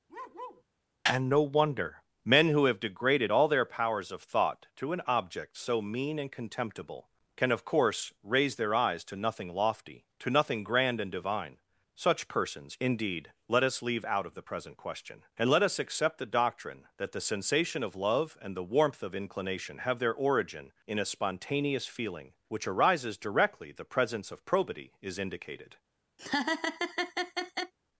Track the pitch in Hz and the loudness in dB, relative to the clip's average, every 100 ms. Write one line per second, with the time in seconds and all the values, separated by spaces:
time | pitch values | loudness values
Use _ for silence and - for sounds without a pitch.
0 | _ 349 508 339 508 - _ _ _ _ | _ -14 -12 -12 -14 -14 _ _ _ _
1 | 117 127 131 143 147 147 151 113 85 - | 0 0 2 2 4 4 2 0 -6 -8
2 | _ _ 107 139 165 147 139 104 110 92 | _ _ 6 8 8 6 4 4 -4 -2
3 | 123 139 107 110 151 143 117 - 117 104 | 2 2 4 6 6 4 2 0 0 0
4 | 90 92 - 113 87 - - - 139 180 | -4 -12 -2 2 2 0 -16 -8 -4 -4
5 | - 120 92 95 76 - - 117 101 117 | 0 0 0 -8 -8 -10 -2 0 0 -4
6 | 143 156 139 - 113 - 113 98 78 69 | -4 -4 -6 -8 -8 -4 -6 -6 -12 -14
7 | _ _ _ - 127 117 - 160 117 - | _ _ _ 0 2 2 2 4 4 2
8 | - _ 101 127 139 113 107 113 117 85 | -10 _ 0 2 2 0 0 2 2 0
9 | - 98 110 110 92 87 107 107 - 64 | -8 -4 -4 -2 -6 0 0 0 -12 -20
10 | _ _ 127 135 151 117 98 123 131 117 | _ _ 2 2 2 -4 0 2 2 0
11 | 98 90 90 104 78 62 _ _ _ - | -4 -4 -2 -2 -4 -14 _ _ _ -2
12 | 180 156 - 117 90 - 71 - 127 117 | 0 0 -2 -2 -2 -4 -14 -4 -2 0
13 | 107 85 73 _ - 117 131 - 120 117 | -2 -4 -10 _ 0 2 2 0 -4 -4
14 | 110 101 87 - - 90 78 67 87 80 | -2 -2 -4 -12 -8 -8 -8 -12 -10 -10
15 | - 55 _ - 120 156 190 - 135 - | -14 -20 _ 0 4 6 4 0 -4 0
16 | 156 - 120 120 120 - - 67 - _ | -2 -2 -2 2 2 -2 -14 -14 -20 _
17 | 98 101 - 104 - 143 170 151 110 95 | -6 -4 -4 -4 0 0 0 -4 -6 -2
18 | 101 123 160 - 104 92 90 127 151 - | 0 2 0 -8 -10 -8 0 2 2 0
19 | 101 98 98 - 95 95 - 71 123 123 | -8 -6 -6 -6 -4 -4 -6 -6 -4 0
20 | 120 - 139 131 90 80 67 _ - 104 | -2 0 2 2 0 -8 -14 _ -6 -2
21 | 98 - 101 92 - 143 143 131 - - | -2 -2 -4 -4 -4 -2 0 -2 -6 -6
22 | 110 85 67 _ _ 107 107 98 160 170 | -6 -8 -14 _ _ -6 -2 2 4 2
23 | 123 101 107 113 202 - 76 - 82 - | -4 -8 -2 2 2 0 -16 -14 -4 0
24 | 123 113 95 - - 190 156 80 65 _ | 0 -2 -8 -14 0 0 0 -6 -12 _
25 | 98 90 98 87 - 69 - - _ _ | -10 -4 -6 -6 -10 -14 -14 -20 _ _
26 | _ _ - 285 269 320 320 330 349 - | _ _ -4 -2 0 -2 -4 -4 -6 -4
27 | 349 - 359 - 359 - 359 _ _ | -4 -4 -4 -6 -6 -8 -10 _ _